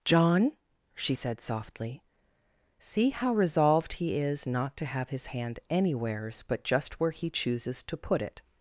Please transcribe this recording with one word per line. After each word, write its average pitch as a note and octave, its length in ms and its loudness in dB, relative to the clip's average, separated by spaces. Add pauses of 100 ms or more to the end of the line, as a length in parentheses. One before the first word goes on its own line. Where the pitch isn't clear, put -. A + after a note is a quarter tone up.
"John," E3+ 500 6 (420)
she - 200 -2
said A#2+ 280 -2
softly, A2+ 640 -6 (760)
"see A#3+ 320 2
how B3+ 240 -2
resolved D#3+ 600 4
he E3 220 -2
is C#3+ 300 -2
not B2+ 300 -2
to D#3 80 -6
have C3 240 -4
his C3 180 -2
hand A#2+ 340 -6 (100)
anywheres A#2 760 -2
but - 200 -4
just - 380 -2
where D#3+ 100 2
he - 180 -6
chooses B2 540 -2
to - 140 -8
put D3+ 240 -2
it." - 200 -8 (200)